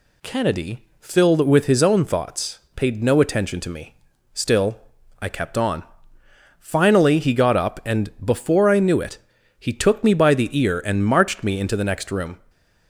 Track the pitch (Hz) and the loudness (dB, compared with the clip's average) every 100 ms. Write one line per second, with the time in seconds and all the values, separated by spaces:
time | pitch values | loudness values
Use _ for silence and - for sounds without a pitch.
0 | _ _ - 254 220 92 82 120 _ _ | _ _ -10 -4 -2 -2 -8 -12 _ _
1 | - 180 175 160 139 143 139 127 170 208 | -2 2 4 2 4 2 2 2 2 2
2 | 139 90 67 - - - _ - 131 110 | 0 -4 -6 -10 -12 -14 _ -6 -4 -2
3 | 120 147 - 110 98 90 87 80 73 _ | 0 2 2 0 -4 -8 -10 -12 -16 _
4 | _ _ _ - - 110 98 113 - _ | _ _ _ -10 0 0 0 -4 -20 _
5 | _ _ 98 - 82 117 113 82 - - | _ _ -10 -8 -6 -2 -2 -4 -10 -20
6 | - - _ _ _ _ - 156 190 208 | -20 -20 _ _ _ _ -6 0 4 4
7 | 151 156 143 123 123 107 90 - 117 113 | 4 2 0 2 2 2 -2 -6 -4 -2
8 | 101 - 101 117 - 170 208 202 185 139 | -4 -6 -4 -4 0 2 2 2 2 0
9 | - - _ _ _ _ - - 202 214 | -4 -14 _ _ _ _ -8 0 0 2
10 | 220 175 156 135 113 143 113 87 - 101 | 2 4 4 2 0 0 -2 -2 -2 0
11 | 101 143 190 - 107 98 98 104 101 92 | 2 2 2 -2 -4 -4 -4 -4 -4 -6
12 | - 98 85 87 _ _ _ _ | -6 -8 -8 -12 _ _ _ _